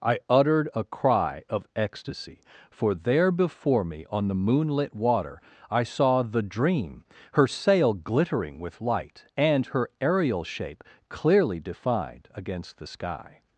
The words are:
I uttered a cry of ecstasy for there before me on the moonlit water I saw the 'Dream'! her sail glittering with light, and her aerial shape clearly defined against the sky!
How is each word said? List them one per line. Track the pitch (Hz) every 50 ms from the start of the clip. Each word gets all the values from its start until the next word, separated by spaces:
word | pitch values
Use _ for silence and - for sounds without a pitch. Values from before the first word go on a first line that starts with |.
| -
I | 113 120 101 _ -
uttered | 123 135 143 151 156 156 151 151 -
a | 113 107
cry | _ - - - 131 120 101 85 73 69 73 - _
of | 113 101 - _ _
ecstasy | 113 107 104 - - - - 85 - - 82 - _ _ _ - - - _
for | _ - 117 107 98
there | 82 82 120 127 156 180 190
before | 180 170 185 170 - _ - 147 131 110 90
me | 82 78 78 80 -
on | 107 104 101
the | 98 98
moonlit | 92 95 107 127 147 160 151 143 143 143 - -
water | 107 107 120 120 104 85 71 71 - _ - - - - -
I | 107 120 120
saw | - - - 143 131 127 127 123
the | 110 107 117
'Dream'! | 107 95 - 110 127 170 190 147 95 76 64 58 _ _ - - - - -
her | 151 139
sail | - - - - 202 196 185 151 120 107
glittering | 90 80 - 110 135 175 - 160 120 87 76 69 76
with | 98 110 - -
light, | 110 123 117 95 - - _ - - _ _
and | - 143 160 147 135 127
her | - - 131 120 - _ _
aerial | 131 151 180 196 175 135 104 87 82
shape | - - - 95 71 73 _ - - - _ _ _
clearly | - - - 151 185 208 175 117 90 82
defined | 76 92 87 - - 127 120 104 80 62 62 64 _ _ -
against | - 95 101 92 85 82 - -
the | _ 78
sky! | 73 - _ - 87 82 67 - - - _ _ _ _